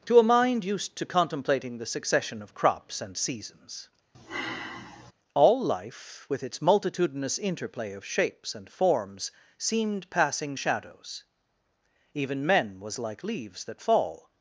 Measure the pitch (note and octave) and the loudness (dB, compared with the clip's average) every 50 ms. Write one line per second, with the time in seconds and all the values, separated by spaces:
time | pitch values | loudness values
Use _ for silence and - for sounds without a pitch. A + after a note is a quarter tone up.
0 | _ - A#3+ A#3+ A3+ A3 A#3+ A#3+ B3 B3+ B3 A#3 F3 F#3+ G#3 F#3 - - _ - | _ 8 8 8 8 8 6 6 4 4 0 0 -2 -2 -4 -4 -6 -8 _ -8
1 | D#3+ - - F3+ E3+ D3+ E3 C#3+ C3 - C#3+ B2+ C3+ B2 A#2+ A2+ A#2 - - D3+ | -8 0 2 2 2 2 -2 -4 0 0 0 0 0 -8 -8 -8 -8 -8 -8 -6
2 | - - - C#3 - - B2+ G#2+ G#2 G2+ _ - - C#3 G2+ - _ - - - | -2 0 0 0 0 -2 -10 -10 -12 -14 _ 4 4 4 4 4 _ -12 -10 -10
3 | A#2+ G2 F2+ - - - A#2+ A2 G2 - - - - - - - - _ _ _ | -10 -10 -6 -6 -4 -4 -6 -8 -10 -14 -18 -20 -20 -18 -16 -16 -16 _ _ _
4 | _ _ _ - - - - - - - - - - - - - - - - - | _ _ _ -20 -18 -12 -10 -8 -8 -8 -8 -10 -10 -12 -12 -14 -16 -16 -18 -20
5 | - - _ _ _ _ _ C#3+ C#3+ F3+ A#3 C4+ A#3 D3 G#2+ F2+ F#2 A#2 - - | -20 -20 _ _ _ _ _ 8 8 8 8 6 2 0 -2 -2 -4 -12 -14 -14
6 | - - - - - _ C#3+ B2 - A#2+ - - D3 E3 G3+ G3+ G3 F#3+ - - | -18 -18 -18 -20 -8 _ -6 -6 -6 -8 -8 2 4 4 4 6 4 -2 0 0
7 | F3+ D#3 C3+ C#3 C3+ B2+ - - G#3 G3 E3+ - C3 G#2+ - B2+ A2+ G2+ G2 G2+ | 0 0 0 -4 -6 -4 -4 -2 -2 -4 -2 -4 -6 -8 -6 -6 -6 -6 -8 -10
8 | - - - - F3+ A#2 - _ - - - A2 G2 G2 - - F#3 F#3 D3+ A#2+ | -10 -4 0 0 0 0 -2 _ -12 -12 -12 -12 -14 -18 -2 2 4 4 4 2
9 | G2+ G2 G2 F#2+ - - _ _ _ _ _ _ - - A3 A3+ A3 G#3+ G#3 G3 | 0 -6 -10 -12 -12 -12 _ _ _ _ _ _ -6 -2 -2 0 0 0 -2 -4
10 | F3+ _ - F3+ D#3+ C#3+ C3+ - D3+ C#3+ C#3 B2+ - D#3+ B2+ G#2+ G2 F2+ E2 - | -8 _ 2 2 2 2 2 -6 -6 -6 -8 -4 -2 -2 -2 -2 -4 -12 -20 -18
11 | - - - - - _ _ _ _ _ _ _ _ _ _ _ _ _ _ _ | -16 -16 -16 -16 -18 _ _ _ _ _ _ _ _ _ _ _ _ _ _ _
12 | _ _ _ D3+ C#3 B2 C#3 C#3 C#3 D#3+ G3 F3 B2+ G#2 F#2+ F#2 G2+ G#2+ G#2 - | _ _ _ -6 -4 -4 -4 -2 0 2 2 2 2 -2 -8 -12 -10 -10 -8 -6
13 | A#2 A2 G#2+ - - G3+ A#3 D#3+ A2+ G2+ F2 - - - G#2 _ - - A3+ F#3+ | -6 -6 -8 -8 -8 -8 -8 -8 -10 -12 -14 -12 -12 -12 -12 _ 0 2 2 4
14 | G#2 E2+ D#2+ - _ _ _ _ | 2 0 -6 -12 _ _ _ _